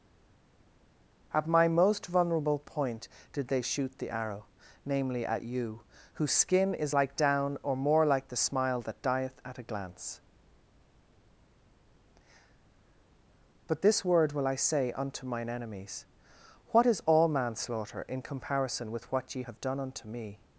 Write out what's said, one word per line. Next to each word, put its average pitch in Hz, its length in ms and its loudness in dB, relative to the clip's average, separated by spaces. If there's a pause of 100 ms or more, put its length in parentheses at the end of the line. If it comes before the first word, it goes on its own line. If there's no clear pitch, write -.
(1300)
At 151 140 0
my 165 200 6
most 180 400 4
vulnerable 165 520 2
point 120 480 -4 (240)
did 135 160 -4
they 131 140 2
shoot 131 360 -4
the - 120 -6
arrow 110 380 -4 (360)
namely, 131 400 -2
at 110 200 -2
you, 117 400 -4 (300)
whose 151 180 -2
skin 190 420 2
is 147 220 -2
like 139 240 2
down 143 460 2
or 143 120 -2
more 147 300 4
like 135 240 2
the 120 80 -6
smile 131 440 0
that 110 200 -8
dieth 131 420 -2
at 127 160 -12
a 120 40 -12
glance! 98 580 -8 (3500)
But 156 160 -2
this 208 240 4
word 160 280 4
will 139 120 0
I 135 80 0
say 135 380 0
unto 135 340 -6
mine 117 240 -4
enemies: 110 560 -8 (600)
What 233 180 4
is 202 160 2
all 160 260 6
manslaughter 117 760 -2
in 131 180 -6
comparison 135 680 -4
with 113 220 -6
what 131 240 -4
ye 127 60 -4
have 113 220 -10
done 135 180 -2
unto 131 280 -8
me! 107 360 -10 (160)